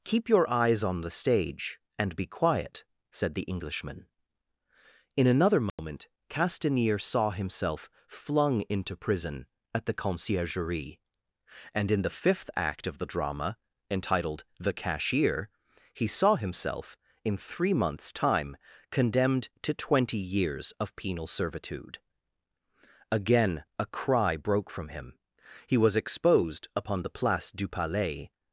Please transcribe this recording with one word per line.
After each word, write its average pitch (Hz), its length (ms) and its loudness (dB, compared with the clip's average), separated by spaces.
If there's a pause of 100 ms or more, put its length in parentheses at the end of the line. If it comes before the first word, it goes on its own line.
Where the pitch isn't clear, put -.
"Keep 233 260 0
your 190 200 6
eyes 117 340 4
on 90 180 0
the 82 100 -4
stage, 85 680 0 (180)
and 95 180 -2
be 95 100 -4
quiet!" - 580 -2 (280)
said 80 240 -2
the 92 80 -2
Englishman. 78 640 -8 (1080)
In 127 120 6
another 160 320 6
moment 80 480 -4 (220)
Castanier 139 680 0
saw 110 320 0
himself 92 600 -4 (180)
flung 147 600 0
into 98 260 -4
prison 82 500 -2 (300)
at 113 100 -2
the 110 80 -2
Conciergerie; 87 1040 -2 (760)
and 101 180 0
in 101 100 4
the 87 140 -2
fifth - 400 0
act 76 320 -2
of 80 100 -6
the - 80 -4
drama, 73 520 -4 (340)
entitled 90 520 0 (140)
The 92 160 -2
Cashier, 92 760 -2 (440)
he 113 140 -2
saw 202 280 4
himself, 87 600 -6 (280)
in 104 120 0
three - 360 -2
months' 87 400 0
time, 82 420 0 (360)
condemned 127 580 2 (140)
to 151 100 -2
twenty 127 460 2
years 90 600 -2
of - 160 -4
penal 85 320 -6
servitude. 80 720 -6 (1120)
Again 107 540 2 (120)
a 104 100 -4
cry 107 500 0
broke 101 320 0
from 78 200 -10
him. 67 280 -12 (500)
He 127 120 2
was 107 180 6
exposed 104 800 2
upon 101 260 -2
the - 80 -6
Place 101 420 -2
du 98 160 -2
Palais 82 640 -4 (220)